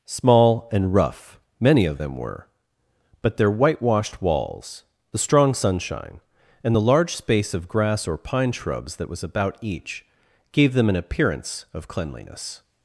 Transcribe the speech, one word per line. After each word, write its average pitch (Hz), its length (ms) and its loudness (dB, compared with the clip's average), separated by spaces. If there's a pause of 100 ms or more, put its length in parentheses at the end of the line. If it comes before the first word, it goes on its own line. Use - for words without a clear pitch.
Small 117 640 4
and 95 220 2
rough - 460 0 (200)
many 123 260 6
of 73 140 -4
them 69 200 -8
were; 58 300 -12 (760)
but - 160 -2
their 104 120 4
whitewashed 113 720 0
walls, 60 640 -4 (280)
the 113 60 -8
strong 143 360 4
sunshine, 87 680 -4 (420)
and 113 140 2
the 107 60 4
large 143 340 2
space 107 380 -2
of 87 140 -6
grass 107 400 -2
or 82 100 -4
pine 131 340 -4
shrubs 65 460 -8
that 85 120 -8
was 87 140 -10
about 98 380 -4
each, 95 440 -10 (460)
gave 143 220 4
them 120 160 4
an 95 60 2
appearance 87 800 -4
of 78 140 -12
cleanliness. 64 760 -12 (240)